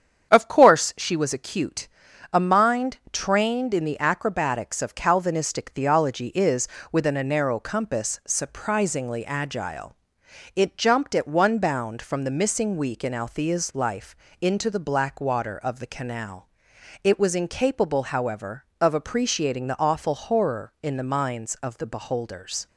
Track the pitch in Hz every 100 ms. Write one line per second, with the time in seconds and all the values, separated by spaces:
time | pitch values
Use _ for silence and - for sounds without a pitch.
0 | _ _ _ 226 - - 247 160 - -
1 | - 165 147 131 - 202 123 - - _
2 | - - - 180 180 190 226 240 262 -
3 | - - - 202 220 240 254 190 156 147
4 | 147 180 220 180 147 120 - - 123 -
5 | 175 180 180 160 151 - - - 139 156
6 | 147 120 120 180 190 127 - - - 160
7 | 151 139 135 151 139 113 - 214 220 117
8 | 107 - - - 143 - - 214 190 147
9 | 123 117 - 143 143 127 92 71 50 _
10 | _ _ _ - - - 196 - 226 247
11 | 285 160 - 156 202 226 180 135 113 113
12 | - 139 135 139 214 - 214 175 139 110
13 | 131 123 117 - 156 175 165 135 120 101
14 | - - _ _ 180 196 226 202 147 139
15 | 135 - 135 123 113 98 127 127 - -
16 | 123 117 107 92 _ _ _ _ - -
17 | 196 202 196 175 175 - 262 262 175 143
18 | 127 131 123 107 98 117 _ _ 165 151
19 | - 240 247 - 147 127 127 131 151 160
20 | 165 143 - 226 180 110 104 _ 151 135
21 | 127 139 135 120 110 - 131 - 117 110
22 | - 123 117 90 92 - -